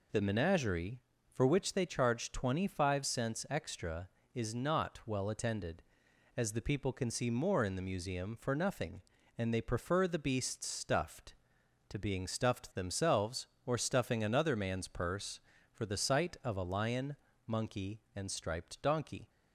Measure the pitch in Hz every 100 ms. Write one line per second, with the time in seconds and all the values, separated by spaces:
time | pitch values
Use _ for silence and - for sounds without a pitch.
0 | _ 110 101 104 160 190 120 85 90 131
1 | _ _ _ - 131 185 - - 185 -
2 | 123 113 - - 127 139 196 - 143 143
3 | 135 - 113 110 - 147 - - 85 80
4 | 95 _ _ 127 110 120 139 156 92 -
5 | - 101 98 110 117 110 87 82 _ _
6 | _ _ _ - 113 110 - 143 135 -
7 | 120 - 120 117 175 185 101 92 92 92
8 | 92 90 95 113 - 139 190 - 98 92
9 | _ _ _ - 117 113 - 123 - 180
10 | 185 165 143 127 - - - - - 107
11 | 80 - - - _ _ _ _ _ 110
12 | 104 95 92 - 123 123 - - 92 -
13 | 165 123 104 123 - _ - 120 - 131
14 | 120 117 107 123 165 113 95 95 - -
15 | 87 98 - - _ _ _ - 101 101
16 | - 139 175 - 127 98 90 95 110 123
17 | 139 147 _ _ - 113 110 104 95 110
18 | _ 101 98 - - 82 - - 139 156
19 | - 101 - _ _